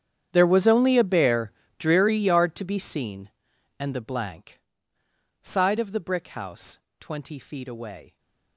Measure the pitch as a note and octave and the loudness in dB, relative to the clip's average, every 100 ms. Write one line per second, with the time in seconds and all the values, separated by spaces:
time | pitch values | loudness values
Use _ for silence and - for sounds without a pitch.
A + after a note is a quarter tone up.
0 | _ _ _ F3 F3 F#3+ G3+ A3+ C4 B3+ | _ _ _ 2 4 4 4 4 4 2
1 | G3 F3+ C3+ A#2 A2+ _ _ _ D#3+ F3 | 2 2 2 2 -4 _ _ _ 2 4
2 | G#3 A3 G3+ F3 F3 - F3+ G3+ - D#3 | 4 2 2 2 2 -4 -6 -6 -6 -8
3 | A2+ G2 G2+ _ _ _ _ _ C#3+ B2+ | -6 -10 -16 _ _ _ _ _ -6 -6
4 | A2 B2+ G2+ E2+ - _ _ _ _ _ | -6 -6 -6 -10 -20 _ _ _ _ _
5 | _ _ _ _ - F#3 F#3 G#3+ G#3 G3+ | _ _ _ _ -6 0 0 0 -4 -8
6 | E3+ F3+ - - F#2+ - - - _ _ | -6 -6 -6 -12 -12 -12 -20 -20 _ _
7 | - D3 - C#3+ - C#3+ B2+ A#2 A2+ F2+ | -12 -12 -10 -14 -12 -12 -10 -12 -12 -14
8 | C#2+ _ _ _ _ | -20 _ _ _ _